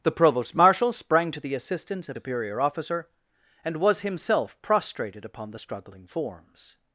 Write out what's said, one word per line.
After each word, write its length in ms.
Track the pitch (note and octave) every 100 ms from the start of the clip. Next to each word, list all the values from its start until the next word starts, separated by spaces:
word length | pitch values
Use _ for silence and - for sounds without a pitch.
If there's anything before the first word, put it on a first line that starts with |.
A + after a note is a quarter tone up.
The 80 | E3
provost 440 | D#3 D#3+ B2 A#2
marshal 380 | - F#3 F#3 A#3+
sprang 360 | - - D#3+ E3+
to 100 | D3
the 140 | C#3
assistance 560 | C3 - F3 - F#3+ E3+
of 80 |
Superior 480 | B2 C3 B2 G#2+ G#2+
officer 480 | C#3+ E3 C#3+ E3+ D#3+ _ _ _ _ _
and 140 | E3 D#3
was 240 | G3 G3+
himself 580 | G3+ F#3 - G3 A2 -
prostrated 640 | - G#3 - - A2 G#2
upon 260 | G#2+ - G#2+
the 100 | G#2+
struggling 480 | - G2+ F#2+ F#2+ F#2
forms. 720 | E3 C3 E2+ E2 - - - _